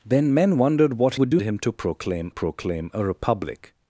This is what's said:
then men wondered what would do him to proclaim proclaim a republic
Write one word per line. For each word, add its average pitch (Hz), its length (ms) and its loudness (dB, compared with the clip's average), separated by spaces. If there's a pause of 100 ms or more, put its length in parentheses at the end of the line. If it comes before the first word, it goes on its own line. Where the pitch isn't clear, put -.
then 135 300 2
men 175 240 4
wondered 147 360 4
what 123 220 0
would 131 160 2
do 160 140 2
him 107 180 -4
to 117 120 -2
proclaim 85 600 -6
proclaim 85 640 -6
a 107 140 -4
republic 92 680 -4 (160)